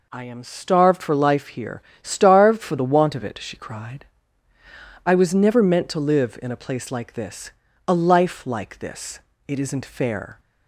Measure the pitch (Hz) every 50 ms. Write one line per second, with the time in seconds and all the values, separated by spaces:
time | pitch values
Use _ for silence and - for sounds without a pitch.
0 | _ _ - 123 123 123 120 120 120 - - - - - 190 180 180 185 180 -
1 | - - 151 139 147 143 143 143 - - - 127 110 107 98 101 _ _ _ _
2 | _ - - - 208 190 190 190 202 220 226 214 - - 160 123 127 127 139 151
3 | 156 151 147 139 127 - - - - - - - - - 113 107 110 117 131 143
4 | - _ _ _ _ _ _ _ _ _ _ _ _ - - - - - - -
5 | _ 175 185 180 185 165 180 196 202 214 220 247 208 185 170 180 196 - - 165
6 | 143 147 151 147 127 113 - - 123 123 120 - - - 135 123 - - 135 120
7 | 117 - _ 120 107 85 - - - - _ _ _ _ _ _ _ - 185 170
8 | 170 175 180 175 185 180 - - - 131 120 107 101 _ - _ - 87 - -
9 | - - - - _ _ _ _ _ - 143 131 139 131 143 135 - - - -
10 | 143 120 110 95 - - - _ _ _ _ _ _